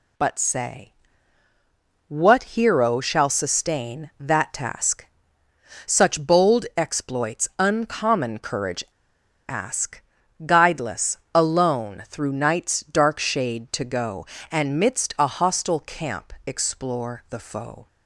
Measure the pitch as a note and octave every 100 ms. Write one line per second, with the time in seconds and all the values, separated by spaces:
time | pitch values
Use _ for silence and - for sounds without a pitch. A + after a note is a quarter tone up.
0 | _ _ C#3+ - - C3 A#2+ - - _
1 | _ _ _ _ _ _ _ _ _ _
2 | _ D3+ F3 B3+ - - A#3 D#3 A#2+ A#2+
3 | - E3 C#3+ - D3 - - D3+ A#2 B2+
4 | D#3 _ C#3 D#3 - - C3 - - -
5 | _ _ _ _ _ _ _ - - -
6 | F#3+ - C#3 F3 F#3+ A#3+ - - D#3 -
7 | - B2+ A2 A#2 - - F#3+ A3 A3+ -
8 | G#3+ G#3+ B2 G#2+ - G#2+ F#2+ F2 - _
9 | _ _ _ _ - B2 G2 - - -
10 | _ _ _ _ D#3 E3+ F3 D3+ A#2 F2
11 | - - _ E3 D#3+ E3 F3 C3 G#2+ F#2+
12 | - - C#3+ C3+ D3 E3+ - - - D#3+
13 | D3 D3+ - C#3+ B2+ A#2 A#2 - B2 B2
14 | A2+ G2 - - - D#3+ C#3+ C#3+ A3+ -
15 | - - C#3+ - F3+ F3 - D#3+ - -
16 | D3+ F#2+ - - - - - - C3 B2
17 | A#2+ A#2+ _ A#2 - G#2+ A#2 A2+ A2+ _